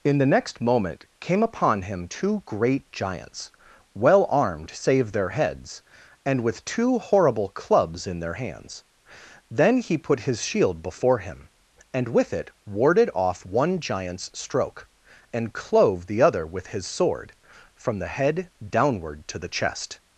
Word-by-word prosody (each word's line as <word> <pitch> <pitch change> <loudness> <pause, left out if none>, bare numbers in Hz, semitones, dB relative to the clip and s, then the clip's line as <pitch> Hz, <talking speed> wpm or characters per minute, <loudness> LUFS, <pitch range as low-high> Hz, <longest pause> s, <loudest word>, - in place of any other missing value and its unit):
In 145 -1 +3
the 135 - +4
next 230 - +2
moment 115 -8 0
came 185 +6 +1
upon 110 - +1
him 90 -3 -8
two 200 - -2
great 120 +5 -1
giants, 95 -4 -7 0.4
well 190 - +6
armed 90 - 0
save 130 -5 +1
their - - -1
heads, 65 -1 -3 0.4
and 135 -2 +1
with 115 -1 -2
two 245 +1 +1
horrible 125 - +3
clubs 85 0 +1
in 90 -3 -6
their 85 0 -5
hands. - - -10 0.7
Then 210 - +5
he 220 -9 0
put 145 -1 -1
his 120 -5 -1
shield 80 -3 +1
before 125 +7 +1
him, 100 - -14 0.5
and 125 -2 -1
with - - +2
it - - -6 0.2
warded 145 - +4
off 90 0 -1
one 170 - +1
giant's 95 -9 -5
stroke, - - -4 0.4
and 115 -2 -4
clove 95 - +3
the 105 - 0
other - - +5
with - - -10
his - - -5
sword - - -1 0.4
from 100 - -4
the 85 -1 -6
head 155 - -1 0.2
downward 85 - 0
to - - -7
the - - -10
chest. - - -3
120 Hz, 155 wpm, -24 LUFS, 95-150 Hz, 0.7 s, well